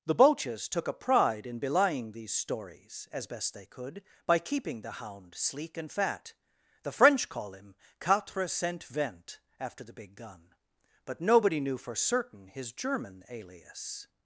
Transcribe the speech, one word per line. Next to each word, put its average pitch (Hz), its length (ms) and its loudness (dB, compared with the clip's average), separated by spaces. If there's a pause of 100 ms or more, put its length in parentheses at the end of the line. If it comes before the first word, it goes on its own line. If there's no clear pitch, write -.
The 156 100 4
Boches 143 520 6
took 170 200 -2
a 147 60 -2
pride 135 520 2
in 120 140 -6
belying 139 520 0
these 110 220 -10
stories, - 760 -6
as 131 160 -6
best - 260 -6
they 98 120 -14
could, 139 380 -12 (220)
by 170 140 6
keeping 165 420 -4
the 110 100 -8
hound 101 440 -10
sleek 160 420 -6
and 156 140 -8
fat. 165 420 -2 (500)
The 143 80 -4
French 277 380 8
call 104 240 -6
him 98 220 -18 (240)
Quatre 190 480 2
Cent 175 360 -4
Vingt 120 560 -6 (200)
after 127 240 -8
the 110 100 -14
big 101 220 -14
gun 92 400 -16 (500)
but - 140 -6
nobody 190 400 6
knew 135 180 -2
for 120 180 -10
certain 107 520 -2
his 120 240 -10
German 120 580 -6
alias. 92 800 -12 (180)